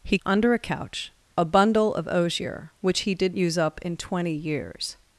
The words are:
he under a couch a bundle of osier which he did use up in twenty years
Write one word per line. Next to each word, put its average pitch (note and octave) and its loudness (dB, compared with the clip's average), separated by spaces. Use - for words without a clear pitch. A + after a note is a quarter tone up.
he - 2
under G#3+ 4
a A3+ 2
couch - -8
a F3 4
bundle G#3+ 4
of D#3+ -4
osier - -2
which F#3 2
he G3 -2
did F#3 0
use F3 0
up D#3 0
in E3+ -4
twenty F3 -4
years D3+ -6